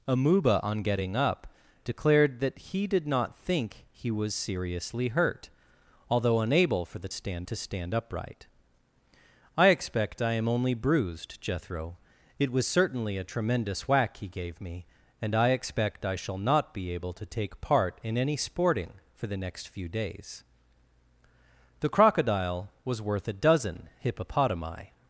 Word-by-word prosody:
Amuba 145 +9 +5
on 105 +1 -2
getting 95 -1 -1
up 140 +2 0 0.4
declared 150 +1 +4
that 135 0 -1
he 195 +2 -4
did 185 -6 +1
not 130 -4 -1
think 130 - -3
he 120 - -6
was 105 -1 -2
seriously 90 +6 -3
hurt, - - 0 0.6
although 120 -1 +3
unable 125 - +3
for 80 - -12
the 95 - -9
stand 90 -2 -6
to 115 - -6
stand 95 -1 -5
upright. 115 0 -6 1.1
"I 180 +4 +9
expect 115 - +1
I 115 -1 +1
am 115 0 0
only 125 +2 +2
bruised, 115 - -1
Jethro. 85 +2 -6 0.4
It 140 -3 +1
was 130 -1 +2
certainly 125 - +1
a 95 - -5
tremendous 115 -4 -2
whack 135 -5 +3
he 100 - -9
gave 90 -2 -8
me, 90 -2 -10 0.3
and 110 0 -3
I 115 +2 +5
expect 115 -5 -1
I 95 -1 -1
shall 95 +1 -6
not 140 +8 +2
be 90 -3 -6
able 90 0 -6
to 105 +2 -11
take 105 -3 -6
part - - +2
in 115 +1 -2
any 145 +4 +1
sporting 175 +5 0 0.2
for 115 - -7
the 100 -1 -5
next 90 -2 -8
few 90 -4 -9
days. 110 +2 -7 1.4
The 150 - +1
crocodile 105 - +4
was 125 -4 -3
worth 105 -1 -3
a 110 - -2
dozen 130 - +3
hippopotami. 85 -2 -2
110 Hz, 155 wpm, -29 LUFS, 95-130 Hz, 1.4 s, I